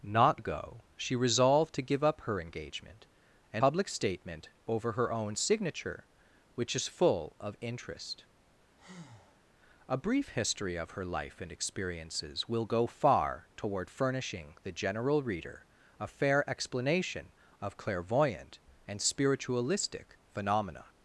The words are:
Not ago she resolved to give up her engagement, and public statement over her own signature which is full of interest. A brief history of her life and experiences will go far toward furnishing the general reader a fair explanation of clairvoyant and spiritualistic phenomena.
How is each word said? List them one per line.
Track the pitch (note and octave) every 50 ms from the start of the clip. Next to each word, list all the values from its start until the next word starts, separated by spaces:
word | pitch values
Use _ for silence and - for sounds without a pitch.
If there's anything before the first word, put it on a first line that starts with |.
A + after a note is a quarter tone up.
| -
Not | G#2 G#2 A2+ B2 D3+ -
ago | - - - D#2+ - - - - A#2 - _ _
she | - - - C3
resolved | A#2+ B2+ B2 A#2 B2+ B2+ C3 C#3 D3+ D#3+ - -
to | -
give | C3 B2 C#3+ C3+ D3+
up | D3+ - -
her | - B2 G#2+ F#2
engagement, | D#2+ E2+ - D#2+ D2+ C#2 - - - - - - - _ _ _ _ _ _ _ _ _ -
and | G#2+
public | B2+ C#3 D3 F3+ G3 -
statement | - - - G#2 F2+ - _ F#2 E2 D#2 - - _ _ _
over | - A2+ A2+ A2+ A#2
her | G#2+ B2 A#2+ -
own | A#2 A2+ A2 G#2 G#2
signature | - - - G#3+ A3 G#3 D3+ - - - - E2+ - - _ _ _ _ _ _ _ _ _ _
which | - A#2+ - -
is | C3 -
full | - - - F3+ D#3+ A2+ F2 D2+ D#2+ - _
of | G2+ G#2 G#2+ -
interest. | - A#2 A#2+ A#2+ - - D#2 D2 - - - - - _ _ _ _ _ _ _ _ _ _ _ - - F#3 F3+ D#3+ B2+ A#2 G#2 - - _ _ _ _ _ _ _ - - _ - -
A | C3
brief | C3 - G#3 B3+ C#4+ C#4 -
history | - - G#2+ - - - G#2 F#2 F2
of | E2+ E2 -
her | - G2+ F#2
life | F2+ F2 D#2 D2 D2 - -
and | F#2 E2
experiences | - - - - _ - F#2+ F2+ F2 E2 D#2+ D#2+ - - - D2 C#2+ - -
will | - A2+ A2+ A2+
go | G2+ A#2 A2+ A#2
far | A#2 - - - D3 B2 F#2+ D2+ C#2 C2 - - _ _
toward | - - G#2+ G2 F#2+ F2+ -
furnishing | - - C3+ C3 C3 C3 B2 - - F2+ D#2 D2 - -
the | _ G2
general | F2 - - F#2+ G2 A2 A#2+ C#3 D3 D3+
reader | C3+ A#2+ F#2+ D#2 - - - - - _ _ _ - - _ -
a | A2
fair | - - - D3 C#3 C#3 C#3+ C#3+ -
explanation | C3 - - - - B2+ B2 C#3 E3 F#3 F3+ - - E2 C#2+ - _ _ - _ - _
of | G2+ G2+ - -
clairvoyant | - - G2 F2+ F2+ F#2 A2+ C3+ D3+ C#3 F#2+ - - - - - _ - - - -
and | - G#2 G#2
spiritualistic | - - - - C#3 C#3 C3+ C3 - - B2 A#2+ A#2+ C3+ F#3 G#3 - - - - - _ - _ _ _
phenomena. | _ A2 G2+ G2 G#2 G#2+ G#2 F#2 D2 A#1+ - - _ _